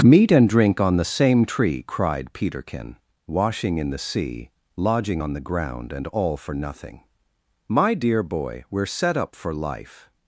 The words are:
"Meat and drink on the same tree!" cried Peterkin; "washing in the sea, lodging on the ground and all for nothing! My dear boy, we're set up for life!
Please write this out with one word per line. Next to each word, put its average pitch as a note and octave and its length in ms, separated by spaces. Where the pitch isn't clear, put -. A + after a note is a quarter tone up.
"Meat F3+ 280
and B2+ 180
drink G#2 320
on F#2 160
the E2+ 80
same B2+ 400
tree!" D#2 400
cried D2 480
Peterkin; C2+ 640
"washing F#2+ 500
in D2 140
the C2+ 80
sea, A#1+ 500
lodging G2+ 460
on D2+ 140
the D2 80
ground C2 500
and C#2 160
all F2 300
for D2+ 180
nothing! C#2+ 460
My F#3 280
dear A#2 280
boy, C#2 480
we're G2 140
set F3 320
up G#2 180
for E2 180
life! D2 560